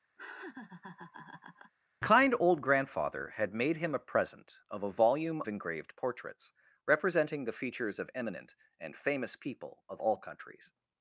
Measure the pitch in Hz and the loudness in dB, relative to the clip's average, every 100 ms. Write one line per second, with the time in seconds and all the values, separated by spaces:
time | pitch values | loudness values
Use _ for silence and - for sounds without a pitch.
0 | _ _ - - 370 262 202 175 190 175 | _ _ -16 -12 -14 -14 -14 -16 -16 -18
1 | 170 - 165 160 - - - _ _ _ | -18 -18 -18 -18 -20 -20 -20 _ _ _
2 | - 226 269 240 175 165 127 139 135 - | 6 6 8 6 4 4 4 4 2 -2
3 | 73 67 71 - 104 110 135 156 160 135 | -2 -2 -8 -2 -2 0 0 0 -2 -4
4 | - 113 90 - - - _ 104 101 95 | 0 0 0 -6 -20 -20 _ -6 -4 6
5 | 113 143 165 160 113 104 87 82 - - | 6 6 -2 -4 -4 -6 -4 -6 -8 -6
6 | 127 - - - - _ _ _ - 151 | -6 -4 -12 -14 -20 _ _ _ 2 2
7 | 190 165 151 147 117 - 127 - 110 101 | 4 2 0 -2 -6 -6 -8 -4 -4 -4
8 | 90 127 117 78 62 - _ _ 80 - | -6 -6 -6 -8 -14 -20 _ _ -14 -6
9 | 139 139 117 - 147 113 71 - - 95 | -4 -2 -4 -8 -10 -10 -14 -16 -16 -4
10 | 110 110 - 76 - - - _ _ _ | 0 0 -4 -16 -18 -20 -20 _ _ _